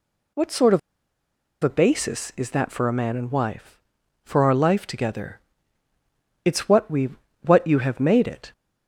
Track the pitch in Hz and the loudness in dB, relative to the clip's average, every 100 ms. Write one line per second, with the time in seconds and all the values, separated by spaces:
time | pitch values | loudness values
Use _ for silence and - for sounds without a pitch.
0 | _ _ _ - 330 - 240 185 _ _ | _ _ _ -6 -6 2 2 2 _ _
1 | _ _ _ _ _ _ 135 - 190 302 | _ _ _ _ _ _ -2 2 2 2
2 | - - - - 127 135 - - 123 123 | -4 -8 -12 -10 -4 -4 -4 -2 -2 -2
3 | 117 123 120 135 113 - - _ _ _ | -4 -4 -4 -2 -2 -6 -18 _ _ _
4 | _ _ _ 147 135 131 160 196 - - | _ _ _ 2 2 2 2 0 -4 -6
5 | 117 104 - - _ _ _ _ _ _ | -6 -6 -12 -16 _ _ _ _ _ _
6 | _ _ _ _ 175 - - 208 - 147 | _ _ _ _ -4 -4 2 2 2 -4
7 | 131 - _ _ 151 175 165 143 131 120 | -4 -8 _ _ 2 2 4 0 0 -2
8 | 139 233 214 - - _ _ _ | 2 2 0 -8 -20 _ _ _